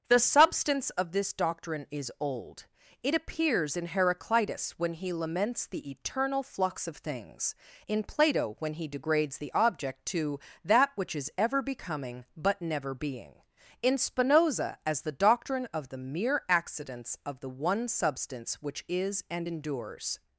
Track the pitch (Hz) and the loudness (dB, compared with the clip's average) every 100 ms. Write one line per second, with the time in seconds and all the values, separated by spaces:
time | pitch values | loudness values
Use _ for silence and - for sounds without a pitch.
0 | _ 247 - 285 320 - - 277 - - | _ 4 6 8 8 6 0 0 0 -2
1 | 180 190 196 - 170 170 - 151 - 147 | 0 0 -2 0 0 0 -4 -6 -4 -6
2 | 131 - 147 127 82 - - _ - _ | -6 -4 -2 -2 -6 -14 -20 _ -20 _
3 | 262 320 - - 320 214 151 175 170 185 | -2 0 -2 -2 2 2 0 -2 -2 2
4 | 185 175 - 226 202 - - - 170 165 | 2 0 0 2 2 -4 -8 -2 -2 -2
5 | 185 170 160 170 214 240 - 185 139 135 | -4 -2 -2 0 0 -2 -6 -6 -8 -10
6 | - 269 269 277 262 - 185 180 - 151 | -6 -2 -2 -2 -4 0 0 0 -8 -6
7 | 160 127 85 58 - - - - - 214 | -8 -8 -10 -8 -8 -8 -20 -20 -2 -2
8 | 208 - 311 170 117 107 156 156 156 139 | -2 2 4 4 0 -4 -6 -4 -6 -4
9 | 147 156 151 - 151 170 233 175 135 - | 2 2 2 -4 -2 2 2 2 -6 -6
10 | - 170 151 143 - - 160 226 269 - | -6 -2 -2 -4 -10 -16 4 6 6 0
11 | 185 151 131 - 220 269 247 269 - 151 | -4 -4 -4 0 0 2 -2 -6 -4 -4
12 | 127 123 120 - 170 202 170 151 135 131 | -4 -10 -14 -2 0 0 -2 -2 -2 -4
13 | 151 127 76 - _ _ - _ 247 269 | -4 -6 -12 -20 _ _ -20 _ 0 2
14 | - - 254 302 339 180 127 - 156 151 | -2 0 6 6 6 0 -4 -2 -2 -2
15 | 156 135 202 240 - 262 254 156 135 127 | -4 4 4 4 0 -4 -2 -6 -6 -8
16 | 131 151 233 285 - 175 - - 143 123 | -6 -2 0 0 2 0 2 -10 -10 -10
17 | 120 - - 131 131 127 156 208 240 - | -10 -10 -10 -8 -10 -2 0 0 -2 0
18 | 170 131 - 127 117 - 147 - - 180 | -2 -2 -8 -8 -8 -6 -6 -8 -4 -2
19 | 196 196 - 175 170 165 147 131 107 90 | -2 -4 -6 -6 -4 -4 -4 -4 -6 -8
20 | - - _ | -8 -8 _